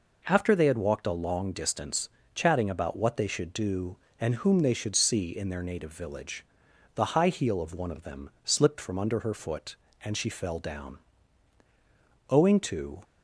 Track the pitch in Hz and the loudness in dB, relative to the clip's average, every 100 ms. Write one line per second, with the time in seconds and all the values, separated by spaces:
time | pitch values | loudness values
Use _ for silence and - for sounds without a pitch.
0 | _ _ - 190 - 190 151 117 98 107 | _ _ 2 2 4 4 4 4 2 0
1 | 107 87 82 90 98 85 76 - 73 - | 0 -2 -2 -2 -4 -4 -4 -6 -6 -8
2 | - _ _ - 170 143 104 92 85 98 | -8 _ _ 0 2 4 0 -2 -4 0
3 | 113 - 101 - 87 - 104 92 90 95 | 0 0 -4 -4 -6 -4 -2 -2 -4 -10
4 | _ _ 117 120 196 196 139 117 107 95 | _ _ -2 2 4 4 4 2 0 2
5 | - 113 87 - 98 90 90 87 78 78 | 2 2 -2 -4 -4 -4 -4 -6 -8 -10
6 | 82 71 - - _ _ _ _ _ - | -10 -10 -12 -14 _ _ _ _ _ -2
7 | 107 160 180 - 127 95 80 87 87 76 | 2 4 4 2 0 0 -4 -6 -6 -6
8 | 78 69 71 _ - - 147 - - 92 | -10 -12 -14 _ -4 4 4 2 -8 -4
9 | 107 110 - 104 - 76 - - _ _ | -2 -2 -2 -6 -6 -6 -8 -18 _ _
10 | 107 107 113 - 90 82 80 73 69 67 | -6 -4 -4 -4 -4 -4 -6 -8 -12 -16
11 | _ _ _ _ _ _ _ _ _ _ | _ _ _ _ _ _ _ _ _ _
12 | _ _ - 135 185 202 - 85 71 76 | _ _ 2 6 6 4 2 -6 -6 -12
13 | - _ | -18 _